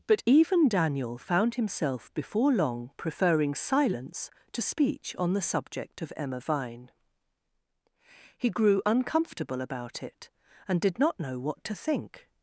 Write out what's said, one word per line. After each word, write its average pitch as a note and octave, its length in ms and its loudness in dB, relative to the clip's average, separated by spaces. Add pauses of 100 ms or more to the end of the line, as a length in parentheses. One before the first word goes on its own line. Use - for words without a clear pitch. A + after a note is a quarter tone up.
But A3 180 4
even D#4 420 6
Daniel C#3+ 500 0
found G#3 380 0
himself D#3 580 -2
before B3 400 0
long B2 440 0
preferring D#3 560 0
silence F#3 800 -2 (220)
to - 80 -4
speech - 560 -2
on F3 160 0
the G3 80 0
subject - 600 -6
of D#3 140 -8
Emma C3 240 -4
Vine. B2 520 -4 (1500)
He B3 120 0
grew G#3 360 4
uncomfortable A3 760 0
about B2 400 -8
it, - 280 -14 (380)
and F3+ 120 0
did F#3 200 0
not D4+ 200 2
know C3 200 -6
what C3+ 260 -6
to G#3+ 100 -6
think. - 540 -6 (140)